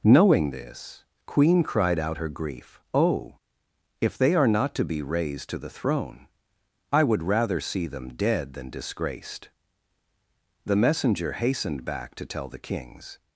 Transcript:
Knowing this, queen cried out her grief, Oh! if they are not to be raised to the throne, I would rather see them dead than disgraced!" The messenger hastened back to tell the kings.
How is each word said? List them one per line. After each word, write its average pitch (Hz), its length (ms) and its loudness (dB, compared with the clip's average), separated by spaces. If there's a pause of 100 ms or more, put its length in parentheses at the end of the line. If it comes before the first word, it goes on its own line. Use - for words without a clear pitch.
Knowing 123 460 8
this, 62 540 -12 (240)
queen 165 340 4
cried 90 380 0
out 78 180 -4
her 80 140 -4
grief, 73 500 -10 (140)
Oh! 117 460 0 (600)
if 110 180 0
they 151 180 4
are 151 120 4
not 113 280 2
to 101 100 0
be 76 160 -2
raised 71 480 -4
to - 80 -6
the 67 140 -8
throne, 76 560 -4 (680)
I 156 100 6
would 110 200 2
rather 98 360 2
see 87 280 -4
them 64 260 -8
dead 85 400 -2
than 65 160 -10
disgraced!" 67 800 -8 (1160)
The 101 100 2
messenger 104 580 2
hastened 87 500 -2
back 64 320 -8
to - 100 -10
tell 69 220 -8
the 64 120 -12
kings. - 580 -10 (200)